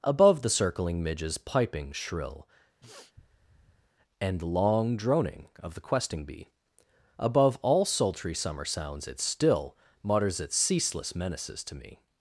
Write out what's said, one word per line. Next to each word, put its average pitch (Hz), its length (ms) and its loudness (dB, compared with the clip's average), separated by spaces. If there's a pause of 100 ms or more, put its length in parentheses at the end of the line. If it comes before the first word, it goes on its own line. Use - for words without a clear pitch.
Above 175 380 8
the 120 80 0
circling 87 540 0
midge's 80 340 -2
piping 76 540 -2
shrill, 69 560 -8 (1700)
And 95 220 -2
long 107 540 2
droning 120 520 0 (120)
of 85 140 -10
the - 60 -10
questing 85 440 -2
bee, 78 240 -14 (720)
Above 131 420 4
all 165 240 4
sultry 90 500 -2
summer 73 300 -6
sounds, 73 420 -8
it - 120 -12
still 87 560 2 (280)
Mutters 104 360 2
its 73 160 -6
ceaseless - 640 -2
menaces - 480 -6
to - 100 -12
me. - 240 -16 (220)